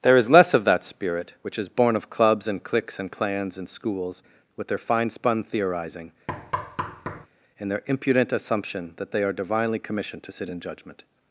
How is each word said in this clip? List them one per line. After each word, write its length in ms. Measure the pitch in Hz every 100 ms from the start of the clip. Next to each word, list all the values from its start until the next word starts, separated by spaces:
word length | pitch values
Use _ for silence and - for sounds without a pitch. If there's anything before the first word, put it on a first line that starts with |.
There 140 | 127 127
is 140 | 113
less 240 | 160 175
of 100 | 127
that 180 | 101 90
spirit 500 | - - 95 85 87 -
which 160 | - -
is 100 | 95
born 260 | - 120
of 140 | 107 -
clubs 380 | - 110 110 107
and 160 | 98
cliques 340 | - 117 - -
and 140 | 95
clans 480 | - 104 98 98 95
and 100 | 87
schools 540 | - 113 95 90 92 _ _ _
with 140 | - 104
their 80 | 101
fine 320 | - 117 113
spun 340 | - 123 113
theorizing, 720 | 107 110 95 87 82 85 82 _ - - - - - - - - - - - _ _ _
and 140 | 101
their 120 | 101 -
impudent 460 | 135 - 127 123
assumption 640 | 117 - 107 - 95 85 82
that 160 | 98
they 100 | 107
are 100 | 98
divinely 460 | 95 90 110 113 110
commissioned 460 | - 107 - -
to 80 | -
sit 180 | - 92
in 100 | 87
judgment. 460 | 85 78 - 73 _ _ _